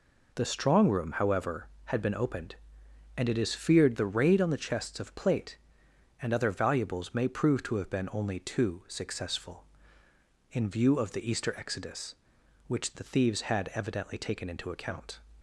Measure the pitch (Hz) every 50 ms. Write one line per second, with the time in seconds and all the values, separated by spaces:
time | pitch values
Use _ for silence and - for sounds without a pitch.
0 | _ _ _ _ _ _ _ - 117 - - - - 135 156 202 220 151 104 90
1 | 80 82 - - 104 101 98 92 - 90 82 78 - - - - - - - 117
2 | 101 107 101 101 120 - - 90 80 - - - - - - - - - - -
3 | - - - - 123 120 113 113 110 - - - - - 160 165 156 135 113 -
4 | 110 98 95 113 131 165 190 190 185 170 151 - - - 123 110 - - - -
5 | 104 - - - - 196 160 110 - - - _ _ - _ _ _ _ _ _
6 | _ _ _ _ - 117 113 120 120 110 92 - 110 120 143 131 104 90 90 90
7 | 87 - - 120 123 127 - - - 151 143 120 - - 117 101 90 - - 95
8 | 95 90 - 107 104 101 95 90 - - - - 123 98 82 87 - - - -
9 | 87 - - - 95 87 - - - - 87 - - _ - - - - - -
10 | _ _ _ _ _ _ _ _ _ _ - 131 113 101 92 110 117 131 143 143
11 | 113 95 - 101 - 117 110 - - 117 - - - - - 95 90 85 - -
12 | - - - _ _ _ _ _ _ _ _ _ _ - 127 - - - _ -
13 | 117 - - 135 127 117 104 - - - 117 101 92 - - 113 101 110 95 104
14 | 95 - - 107 - - 107 - 95 90 85 - - 87 85 - - - 90 76
15 | - - - - - - - -